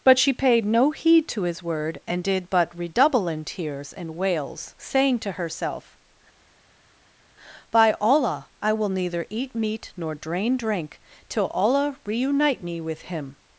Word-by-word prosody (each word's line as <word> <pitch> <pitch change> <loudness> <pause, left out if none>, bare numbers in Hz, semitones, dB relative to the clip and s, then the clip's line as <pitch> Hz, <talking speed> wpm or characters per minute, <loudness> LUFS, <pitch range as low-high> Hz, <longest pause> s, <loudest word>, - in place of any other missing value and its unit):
But 260 -1 +8
she 270 +1 +5
paid 240 -4 +3
no 230 +6 +4
heed 325 +1 +4
to 205 - -3
his 175 0 -3
word 160 -3 -4
and 180 0 -2
did 190 -1 -1
but 175 -2 +2
redouble 205 - +3
in 155 -2 -4
tears 145 -5 -6
and 165 -4 -9
wails, 175 -5 -3
saying 270 -2 +2
to 200 -3 -5
herself, 170 -3 -6 1.7
"By 225 -1 +6
Allah, 250 +3 +2
I 215 0 +3
will 215 -1 0
neither 180 -3 -2
eat 240 +4 -5
meat 220 -1 -3
nor 160 -2 -4
drain 180 - -1
drink, 210 - -4 0.3
till 205 -4 0
Allah 275 +8 +1
reunite 270 +3 +1
me 170 -1 -5
with 160 -1 -6
him!" 145 -6 -8
195 Hz, 155 wpm, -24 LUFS, 170-250 Hz, 1.7 s, But